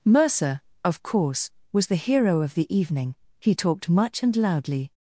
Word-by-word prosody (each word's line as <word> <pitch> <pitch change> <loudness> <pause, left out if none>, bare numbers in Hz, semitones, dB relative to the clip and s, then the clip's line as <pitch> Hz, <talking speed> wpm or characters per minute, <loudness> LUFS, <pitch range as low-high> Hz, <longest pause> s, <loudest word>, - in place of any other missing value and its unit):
Mercer, 215 - +4 0.2
of 170 -3 -1
course, 150 - -1 0.2
was 200 -1 +2
the 190 - -1
hero 200 -12 +4
of 150 -1 -4
the 160 - +1
evening: 150 -9 -1 0.3
he 215 - +3
talked 175 -1 -1
much 220 +8 +2
and 240 -2 +2
loudly. 145 - -1
180 Hz, 165 wpm, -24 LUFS, 150-220 Hz, 0.3 s, Mercer